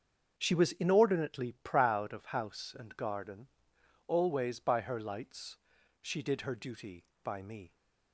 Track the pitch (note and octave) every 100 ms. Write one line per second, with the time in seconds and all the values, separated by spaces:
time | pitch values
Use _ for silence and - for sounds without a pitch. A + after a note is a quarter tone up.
0 | _ _ _ _ - E3 E3+ - F3 G3
1 | A3+ F3+ D3+ - B2 - - D3 B2 G#2
2 | G#2 G#2+ - C3 G#2+ - - C3+ A2+ -
3 | A2+ G2+ G2 G2 C3 _ _ _ _ _
4 | - E3+ F3+ C#3 B2 A#2 - A#2+ G#2+ A#2
5 | G#2+ G2+ - - - - _ _ _ _
6 | - C#3 C#3 C3+ C3+ B2 E3 - A2 F2
7 | _ _ - G2+ G2 A2 F2 _ _ _
8 | _